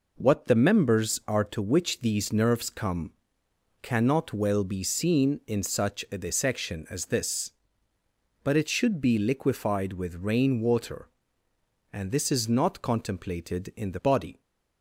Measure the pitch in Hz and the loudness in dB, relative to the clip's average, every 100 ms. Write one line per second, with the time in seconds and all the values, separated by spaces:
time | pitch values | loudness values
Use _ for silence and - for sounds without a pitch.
0 | _ _ 117 147 - 117 143 226 127 110 | _ _ 2 2 4 6 6 6 4 2
1 | 107 - - 104 101 - 101 156 180 - | 2 -4 0 0 0 -4 2 2 0 -2
2 | 113 104 - 107 113 117 - - 104 87 | 0 0 0 2 2 2 -2 -6 -4 -4
3 | 78 _ _ _ _ _ _ _ - 117 | -6 _ _ _ _ _ _ _ -4 0
4 | 120 156 - 104 104 104 95 98 95 - | 2 2 -2 -2 2 2 0 -4 -4 -2
5 | 165 160 135 143 - 104 95 - 101 - | 2 2 2 0 -4 -4 -2 -2 -2 -4
6 | - 98 85 - 135 - - 82 78 92 | -10 -8 -4 -2 -2 -4 -8 -10 -10 -12
7 | - 113 - - - _ _ _ _ _ | -4 -2 -2 -6 -8 _ _ _ _ _
8 | _ _ _ _ - 151 151 - 240 180 | _ _ _ _ 0 2 2 0 0 2
9 | 131 113 104 135 143 120 107 101 95 92 | 2 2 2 2 0 0 -2 0 -2 -4
10 | 87 85 101 117 135 120 117 120 - 69 | -6 -4 -2 2 2 2 2 0 -2 -14
11 | - _ _ _ _ _ _ _ _ 107 | -16 _ _ _ _ _ _ _ _ -8
12 | 95 135 - 135 110 120 175 - - 113 | -4 -2 0 -2 2 2 2 -2 -4 -2
13 | - 95 - 87 - 90 95 - 101 90 | -2 -8 -6 -8 -4 -6 -6 -8 -8 -2
14 | 139 131 82 - _ _ _ _ | 0 0 -2 -16 _ _ _ _